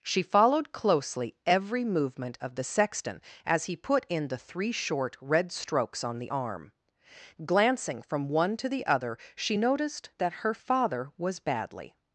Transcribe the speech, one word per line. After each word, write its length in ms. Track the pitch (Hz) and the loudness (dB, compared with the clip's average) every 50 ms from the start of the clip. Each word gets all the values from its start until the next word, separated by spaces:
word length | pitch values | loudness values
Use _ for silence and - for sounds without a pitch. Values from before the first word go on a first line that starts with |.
| _ | _
She 200 | - - - 175 | 0 -2 -2 0
followed 480 | _ - 202 220 247 277 311 311 - | _ 6 6 6 8 6 2 0 -4
closely 640 | - - - 208 175 143 131 - - 127 123 113 _ _ _ | -10 0 4 4 4 4 2 -2 -6 -4 -6 -6 _ _ _
every 400 | 170 180 190 196 202 226 247 247 | 2 2 2 2 -2 -4 -2 -2
movement 520 | 226 190 160 143 131 - - 127 123 120 _ | 0 2 2 0 0 -2 -6 -8 -8 -8 _
of 140 | - 127 123 | -10 -8 -6
the 80 | 131 131 | -6 -8
sexton, 580 | - - - 208 208 - - - 113 95 80 _ - - - _ | -2 2 2 2 2 0 -8 -8 -8 -10 -10 _ -20 -20 -10 _
as 200 | - 165 160 - | 0 0 0 0
he 100 | - 175 | -4 -8
put 300 | - - - 277 269 - _ | -8 -2 0 0 0 0 _
in 200 | 175 160 151 131 | -2 -2 -2 -2
the 80 | 131 | -4
three 340 | 120 - - - 175 196 233 | -8 -8 -10 -6 -4 -4 -4
short 440 | 233 - - - 160 139 131 120 - _ | -4 -4 -4 -2 -2 -2 -2 -4 -6 _
red 300 | 131 139 151 165 185 175 | -2 2 2 2 2 0
strokes 520 | - - - - 160 139 117 - - - - | -6 -10 -6 0 0 0 0 0 -4 -6 -6
on 160 | 120 120 120 | -4 -4 -6
the 120 | 123 - | -6 -4
arm. 420 | 139 139 127 117 98 85 76 104 _ _ _ _ _ _ _ - - - - - _ - 160 | -4 -4 -4 -4 -6 -8 -10 -16 _ _ _ _ _ _ _ -20 -20 -20 -20 -20 _ -14 -2
Glancing 560 | 143 170 202 214 240 262 247 - - 135 113 | 2 4 6 6 4 2 0 -4 -8 -8 -8
from 280 | - _ 156 147 143 139 | -6 _ -2 -2 -2 2
one 260 | 147 156 170 190 220 | 2 2 2 2 0
to 120 | 220 - 254 | -2 -4 -4
the 160 | 262 262 - | -4 -2 2
other, 300 | - 147 127 123 120 113 - - - - | 2 2 2 2 -4 -6 -8 -12 -20 -12
she 220 | - - - 214 | -8 -2 -2 0
noticed 540 | 202 220 247 277 285 302 294 - - - - _ | 2 2 2 2 2 -2 -4 -6 -10 -16 -18 _
that 260 | - 185 175 - - - | -2 -2 -2 -2 -2 -4
her 100 | 220 220 | -4 -4
father 580 | - _ - 254 262 254 202 143 120 127 143 _ | -4 _ 0 2 2 2 0 0 -2 -4 -6 _
was 220 | - 170 185 185 - | -4 -4 -4 -4 -2
badly. 560 | _ 151 131 113 101 95 92 92 71 - _ _ _ _ | _ -2 -2 -2 -2 -6 -8 -12 -14 -14 _ _ _ _